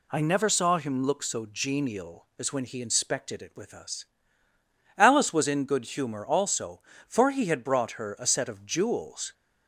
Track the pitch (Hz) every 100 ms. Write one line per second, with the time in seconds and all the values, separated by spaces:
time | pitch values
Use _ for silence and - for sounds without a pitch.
0 | _ 156 151 196 208 - 175 175 143 131
1 | 131 143 - 120 107 104 139 139 139 101
2 | 85 87 _ - 127 139 123 127 120 -
3 | - 135 - 104 92 - 104 90 80 -
4 | - _ _ _ _ _ _ _ _ -
5 | 220 285 - 160 139 143 139 139 113 -
6 | 127 107 104 165 202 - 92 90 _ -
7 | - - 269 269 196 147 123 131 113 -
8 | 107 104 123 - 127 98 - 156 226 143
9 | 78 - - _ _ _